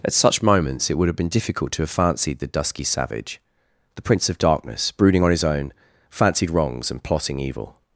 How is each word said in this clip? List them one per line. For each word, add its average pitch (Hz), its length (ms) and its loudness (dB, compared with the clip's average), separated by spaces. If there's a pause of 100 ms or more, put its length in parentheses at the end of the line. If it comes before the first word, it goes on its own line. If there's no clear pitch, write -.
At 101 100 -2
such - 280 2
moments 85 480 2
it 73 80 0
would 87 100 2
have 85 80 -2
been 85 140 -2
difficult - 440 -2
to 80 100 -2
have 78 60 -4
fancied 78 500 0
the 71 80 -6
dusky 73 360 -4
savage - 580 -6 (540)
the - 60 -12
Prince - 280 0
of 90 80 -4
Darkness 71 540 0
brooding 92 340 6
on 87 80 4
his 85 120 2
own 73 300 -2 (360)
fancied 95 400 0
wrongs, 69 400 -2
and - 140 -8
plotting 71 360 -4
evil. 65 380 -8 (180)